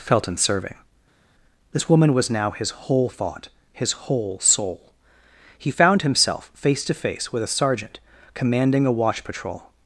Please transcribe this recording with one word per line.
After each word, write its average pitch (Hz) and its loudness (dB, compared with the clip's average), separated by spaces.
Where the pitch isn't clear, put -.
Felton 104 0
serving; 95 -2
this - -4
woman 160 6
was 123 2
now 104 0
his - -6
whole 131 0
thought, - -8
his - -4
whole 104 -4
soul. - 0
He 143 -4
found 180 4
himself - 0
face 143 0
to 160 -2
face - -6
with 117 -2
a - -6
sergeant 127 -2
commanding 131 2
a 131 2
watch 113 0
patrol. - -10